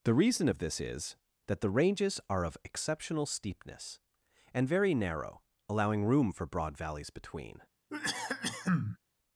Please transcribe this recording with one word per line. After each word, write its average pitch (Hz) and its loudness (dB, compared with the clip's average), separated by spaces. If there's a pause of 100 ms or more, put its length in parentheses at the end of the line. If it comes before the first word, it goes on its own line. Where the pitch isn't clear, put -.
The 117 4
reason 185 6
of 107 2
this 82 -2
is, 64 -6 (300)
that 101 0
the 104 0
ranges 190 2
are 92 2
of 82 -4
exceptional - -4
steepness, - -8 (560)
and 127 2
very 185 4
narrow, 80 -2 (260)
allowing 104 2
room 123 6
for 85 -6
broad 78 -4
valleys 78 -6
between. 57 -12 (1700)